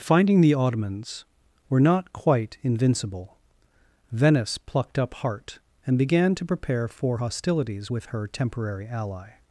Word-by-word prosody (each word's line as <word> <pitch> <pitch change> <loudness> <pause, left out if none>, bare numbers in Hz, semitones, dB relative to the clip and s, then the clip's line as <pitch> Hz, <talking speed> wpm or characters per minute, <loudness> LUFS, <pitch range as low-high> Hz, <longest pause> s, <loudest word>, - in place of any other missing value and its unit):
Finding 185 +3 +6
the 150 -2 +7
Ottomans 110 -5 -3 0.4
were 130 - +3
not 180 +6 +4
quite 120 -9 0
invincible, 115 -7 -1 0.7
Venice 135 -1 +3
plucked - - -4
up - - -1
heart, - - -7 0.3
and 130 - +2
began 170 +8 +3
to 180 - -6
prepare 135 -10 -3
for 120 0 -3
hostilities 120 - -3
with 120 -2 -5
her 105 -3 -7
temporary 105 -3 -5
ally. 105 -4 -8
125 Hz, 135 wpm, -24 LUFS, 110-150 Hz, 0.7 s, the